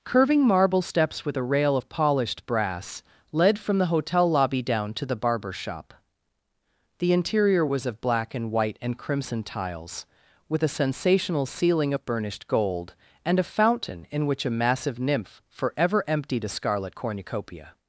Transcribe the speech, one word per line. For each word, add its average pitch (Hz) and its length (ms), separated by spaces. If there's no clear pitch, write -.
Curving 262 420
marble 190 360
steps - 440
with 143 120
a 131 60
rail 139 340
of 127 140
polished 143 560
brass 98 560
led 185 280
from 196 200
the 180 80
hotel 170 420
lobby 135 320
down 110 320
to - 120
the 127 100
barber 110 360
shop. 85 420
The 175 120
interior 180 540
was 135 200
of 113 160
black 117 320
and 117 160
white 110 300
and 123 180
crimson 135 460
tiles, 87 640
with 156 160
a 147 60
sensational 151 760
ceiling 156 480
of 139 140
burnished 110 420
gold, 95 460
and 180 140
a 180 140
fountain 214 580
in 151 160
which 139 180
a 127 60
massive 120 480
nymph 127 500
forever 175 580
emptied 143 360
a 104 60
scarlet 101 460
cornucopia. 98 840